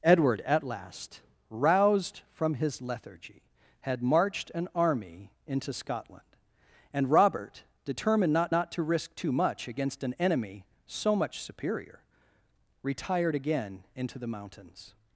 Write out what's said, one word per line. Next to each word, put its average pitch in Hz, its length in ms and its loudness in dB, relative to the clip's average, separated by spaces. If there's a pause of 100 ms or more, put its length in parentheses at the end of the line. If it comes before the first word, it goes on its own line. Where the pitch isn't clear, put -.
Edward 151 380 6
at 147 220 0
last, 107 580 -12 (280)
roused 185 800 2
from 160 260 -2
his 135 260 -4
lethargy, 110 640 -12 (380)
had 127 200 -4
marched 160 540 2
an 170 180 -2
army 104 580 -2 (140)
into 135 280 -4
Scotland, - 500 -8 (720)
and 135 180 2
Robert, 170 520 4 (200)
determined 196 480 2
not 165 220 2
not 170 220 0
to 170 120 -4
risk 156 320 -2
too 151 180 -2
much 139 340 0
against 131 360 -4
an 127 160 -4
enemy 113 460 0 (220)
so - 280 0
much 175 260 -2
superior, - 640 -8 (760)
retired 165 520 -2
again 127 480 -2 (120)
into 127 240 -6
the 120 80 -6
mountains. 104 680 -12 (180)